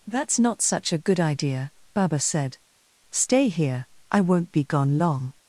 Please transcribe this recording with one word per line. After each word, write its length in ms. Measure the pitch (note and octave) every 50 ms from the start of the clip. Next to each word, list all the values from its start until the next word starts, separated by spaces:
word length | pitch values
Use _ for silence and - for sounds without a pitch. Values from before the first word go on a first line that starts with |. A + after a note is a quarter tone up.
| _
"That's 320 | - A3 C4 D4+ - - -
not 220 | A#3 A#3+ G#3 -
such 300 | - - G3 - - -
a 60 | F3+
good 220 | D#3 - - F#3+ E3+
idea," 520 | E3+ D#3 D3 C#3 D#3 C#3 C3 C3 C3+ C#3+ _ - - _ _
Baba 260 | G#3 F#3+ E3 D#3 C#3+
said. 380 | - - - D#3 C#3 C3 - - _ _ _ _ _ _ _ _ _ _
"Stay 360 | - - - - B3 C4 C#4+
here. 400 | A#3 D#3+ E3 D#3 C3+ B2+ B2 C3 _ - - - _
I 100 | - G#3
won't 300 | F#3+ F3 F#3 F3 E3+ -
be 120 | - D#3 C#3
gone 340 | - - C#3+ C#3 C#3 C#3+
long." 360 | D3+ E3+ E3+ D3 C3 C3 C3 - _ _